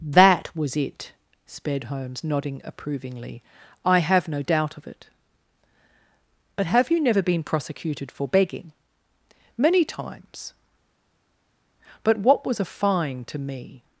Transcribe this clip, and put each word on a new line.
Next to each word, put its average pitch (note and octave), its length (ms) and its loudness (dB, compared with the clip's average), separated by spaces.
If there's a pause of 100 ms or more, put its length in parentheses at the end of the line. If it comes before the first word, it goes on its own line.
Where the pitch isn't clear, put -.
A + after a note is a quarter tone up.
"That F3 520 4
was D#3 200 -2
it," - 360 -4 (340)
sped C#3 480 -6
Holmes, C3 320 -8
nodding C#3+ 400 -2
approvingly; B2+ 800 -8 (400)
"I F3+ 160 6
have F3 300 2
no D3 120 -2
doubt D#3 360 0
of - 100 -18
it. - 220 -20 (1500)
But F#3 120 0
have A#3+ 220 2
you E4 120 2
never G#3+ 200 2
been E3+ 220 0
prosecuted D3 640 -4
for - 160 -6
begging?" F3+ 460 0 (840)
"Many E4+ 260 4
times; - 680 -10 (1500)
but G#3+ 160 2
what B3+ 260 4
was C4 140 -2
a F#3+ 60 0
fine D3+ 600 -2
to - 140 -8
me?" C3+ 440 -10 (160)